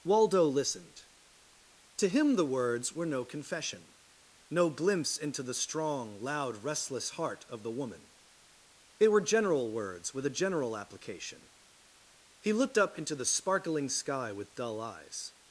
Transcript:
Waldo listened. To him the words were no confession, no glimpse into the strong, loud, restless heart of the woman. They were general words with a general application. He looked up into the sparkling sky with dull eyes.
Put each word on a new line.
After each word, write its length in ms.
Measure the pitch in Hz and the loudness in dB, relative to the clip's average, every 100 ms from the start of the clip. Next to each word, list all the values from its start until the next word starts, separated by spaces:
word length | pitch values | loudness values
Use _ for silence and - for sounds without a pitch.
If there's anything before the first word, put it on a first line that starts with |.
Waldo 420 | 160 214 214 185 | 4 6 8 6
listened. 580 | 160 135 135 - 85 - - - - - - - - - - - | 6 4 0 -4 -10 -20 -20 -20 -20 -20 -20 -20 -20 -20 -14 0
To 120 | 196 | 2
him 260 | 233 294 | 4 4
the 100 | 233 | 4
words 460 | 147 131 123 120 127 | 2 2 2 0 -2
were 140 | 156 | -4
no 180 | 170 135 | -2 -2
confession, 720 | 123 147 139 170 - 92 80 - - - - - - | -4 -10 -8 -6 -6 -10 -18 -20 -20 -20 -20 -20 -4
no 220 | 160 170 | 2 2
glimpse 440 | 143 175 190 139 | 2 0 2 -2
into 280 | - 151 127 | -4 -4 -6
the 100 | 127 | -6
strong, 680 | 120 - 151 156 139 113 101 | -4 -4 -4 -4 -4 -8 -8
loud, 440 | 123 147 135 110 | -6 -4 -4 -4
restless 480 | 123 151 - 127 - | -4 -4 -4 -6 -6
heart 340 | - 156 101 - | -4 -6 -6 -12
of 140 | 120 | -10
the 80 | 110 | -6
woman. 400 | 117 127 92 - - - - - - - - - - | -6 -6 -10 -18 -20 -20 -20 -20 -20 -20 -20 -20 4
They 100 | 220 | 6
were 140 | 208 | 6
general 500 | - 220 208 147 117 | 4 2 4 2 0
words 400 | 113 98 90 - | -2 -6 -6 -8
with 140 | 131 | -4
a 60 | 139 | -4
general 440 | 123 190 170 123 | 0 0 0 -2
application. 760 | 110 - 98 - 90 - 76 - - - - - - - - - - | -4 -10 -14 -12 -10 -12 -14 -20 -20 -20 -20 -20 -20 -20 -20 -20 -4
He 120 | 208 | 0
looked 280 | 214 262 - | 2 2 4
up 180 | 190 - | 2 0
into 160 | 151 | -6
the 120 | 147 | -2
sparkling 640 | 120 - - 190 165 156 139 | 0 0 0 0 0 -2 -2
sky 420 | - - 139 117 | -4 -2 -4 -4
with 240 | 101 101 | -8 -10
dull 260 | - 120 110 | -8 -6 -6
eyes. 520 | 113 85 71 - - - - | -8 -12 -14 -12 -12 -16 -20